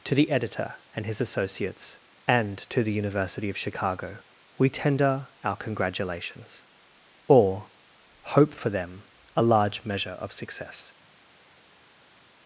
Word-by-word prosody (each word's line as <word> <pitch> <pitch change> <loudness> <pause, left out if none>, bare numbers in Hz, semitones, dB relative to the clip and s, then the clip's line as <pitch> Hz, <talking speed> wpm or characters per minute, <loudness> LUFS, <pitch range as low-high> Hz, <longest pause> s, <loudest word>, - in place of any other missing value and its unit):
To 140 - +1
the 150 +3 +5
editor 125 -6 -2 0.2
and 110 - -5
his 110 -1 -2
associates - - -1 0.3
and 110 -5 +3
to 125 +4 -1
the 110 - -1
University 100 -1 -2
of 100 - -5
Chicago - - -3 0.4
we 130 0 +5
tender 135 -1 +1 0.2
our 100 -2 -1
congratulations 95 -5 -5 0.6
or 95 +2 +6 0.5
hope 145 +1 +5
for 135 -5 -3
them 95 -1 -6 0.3
a - - +4
large 110 -1 +4
measure 100 -3 -3
of - - -8
success. - - -4
105 Hz, 120 wpm, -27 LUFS, 100-130 Hz, 0.6 s, or